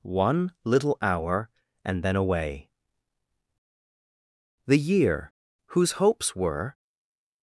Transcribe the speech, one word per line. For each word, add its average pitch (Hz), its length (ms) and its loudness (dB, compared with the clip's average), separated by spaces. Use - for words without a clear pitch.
One 113 500 0
little 135 360 -2
hour, 92 500 -2
and 92 160 -4
then 95 140 0
away. 82 540 -2
The 139 140 4
year, 143 520 0
whose 175 260 0
hopes - 420 0
were 90 400 -4